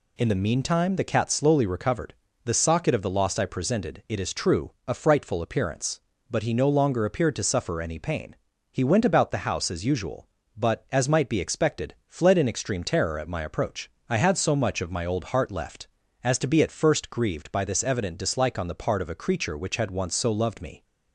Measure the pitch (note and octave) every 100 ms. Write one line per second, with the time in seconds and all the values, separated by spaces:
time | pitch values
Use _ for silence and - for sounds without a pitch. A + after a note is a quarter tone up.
0 | _ - A#2 F#2+ G2+ B2 - E3+ F3+ F3+
1 | - C3 - - D3 D#3 G2+ F2+ C3+ A2
2 | - - _ _ A#2 A2+ - E3 E3+ A#2
3 | F#2+ F#2+ G2 - G2 - F2 A#2 E2 -
4 | - G#2 F#2 - G3 A2+ C#2 _ - B2+
5 | D#3+ D3+ - F2+ E2 C#3+ F#2+ - - -
6 | _ _ _ A#2 A2 A#2 C#3 C#3+ C#3 A#2+
7 | G#2+ - E3 - G2+ B2 - E2 E2 D#2+
8 | - D3+ B1 - _ _ _ - B2+ G3+
9 | A3+ D#3+ A#2 A2+ B2 E2 - E2+ A2 C#3+
10 | F2 G#1+ _ _ _ - A2+ A2 _ C3+
11 | C3 D#3+ C#3 G#2+ D#2+ - D#3 - D2+ -
12 | _ - F3 F#3 C3 - - F#2 - E3
13 | F#2 D2+ D#2 F2 D#2 - B2 - - _
14 | _ A#2 F3+ G3 - C#3+ A2+ - E2 F2
15 | E2+ F2+ - B2+ B2 F2+ C2 - - _
16 | _ _ B2 C3 C3+ D#3 A#2 - D#3 D3+
17 | - - A#2 D#2 - G2+ G2 F#2 A#2+ B2
18 | G2+ E2+ F#2+ - B2+ - F2 E2 - G2+
19 | D#2+ E2 - F#3 - D2+ F2+ - G#2 F#2
20 | F2+ - A#2+ G#2+ A2+ - E2 - _ _
21 | _